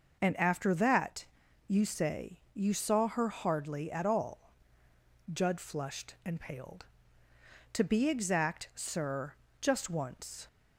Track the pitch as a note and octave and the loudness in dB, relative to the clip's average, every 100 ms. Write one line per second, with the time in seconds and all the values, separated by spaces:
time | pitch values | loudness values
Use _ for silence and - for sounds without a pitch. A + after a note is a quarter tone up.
0 | _ _ F#3+ C#3+ F3 F3 G3+ E3+ A#3+ A#3 | _ _ 0 4 2 2 0 4 4 4
1 | - - - _ _ _ - G3 G#3 - | 2 -10 -16 _ _ _ 0 2 2 0
2 | D#3 - - F3 _ - G3 G3+ - G#3+ | -2 -2 -8 -14 _ -2 0 0 2 2
3 | A3+ A#3 A3+ - F#3 D#3 D3 D3 E3 E3 | 4 0 -2 0 0 0 -2 -6 -4 -2
4 | F#3+ A3 G#2+ - - _ _ _ - _ | 0 0 0 -10 -20 _ _ _ -20 _
5 | _ _ - D#3 F#3 F3+ - D3+ C#3 - | _ _ -10 0 0 0 -6 -6 -6 -8
6 | - - F#3 E3+ - C3 - F3+ - _ | -12 -12 -8 -8 -8 -10 -12 -16 -20 _
7 | _ - - - - - - - F#3 A3 | _ -20 -20 -20 -20 -20 -8 0 4 4
8 | C#4+ C4 F#3 F3 D#3 - - - - F3 | 4 2 2 2 2 -2 -14 -10 -6 -4
9 | C#3+ C#3 C#3 - _ _ - C4 - E3 | -2 -4 -6 -12 _ _ 2 2 0 -4
10 | B2+ - - - - _ _ | -4 -8 -14 -14 -16 _ _